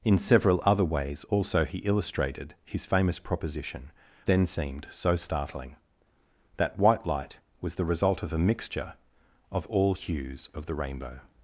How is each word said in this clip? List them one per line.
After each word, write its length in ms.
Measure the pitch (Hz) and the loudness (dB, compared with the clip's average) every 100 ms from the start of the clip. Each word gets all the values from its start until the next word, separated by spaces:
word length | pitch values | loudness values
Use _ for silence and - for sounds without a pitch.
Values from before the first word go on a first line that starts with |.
In 140 | 113 98 | 4 4
several 460 | - 117 101 90 | 6 6 6 4
other 200 | 101 101 | 4 2
ways 400 | 85 76 69 73 | 2 0 -4 -6
also 380 | - 101 92 87 | -2 -2 2 0
he 140 | 73 92 | 0 -2
illustrated 760 | 101 101 - - 69 69 71 - | -2 0 -2 -2 -4 -4 -12 -16
his 220 | - - - | -8 -8 0
famous 320 | 95 92 85 | 2 2 0
proposition, 720 | - 90 80 73 73 67 69 _ - _ | -4 -4 -4 -6 -8 -12 -16 _ -20 _
then 200 | - 95 | 2 4
seemed 420 | 90 - 73 69 - | 4 0 -4 -6 -12
so 240 | - 90 | -2 0
startling, 640 | 87 - 78 71 71 65 69 _ _ _ _ _ _ _ - | 0 0 -4 -4 -8 -12 -16 _ _ _ _ _ _ _ -2
that 200 | 82 92 | -2 4
white 300 | 101 113 85 | 4 4 0
light 320 | 71 69 - _ _ | -4 -4 -16 _ _
was 180 | 87 - | -6 -2
the 80 | |
result 360 | 82 82 95 95 | 0 2 2 0
of 140 | 85 | -2
a 40 | 80 | 0
mixture 540 | 90 117 - - 67 - _ _ _ _ _ | 2 0 -4 -6 -8 -14 _ _ _ _ _
of 140 | 95 - | -8 0
all 280 | 104 98 | 2 2
hues 580 | 92 - 76 65 65 - 78 | 2 -4 -4 -4 -10 -10 -10
of 100 | 76 | -6
the 80 | |
rainbow. 460 | 73 69 67 65 65 - _ | -6 -4 -6 -10 -14 -20 _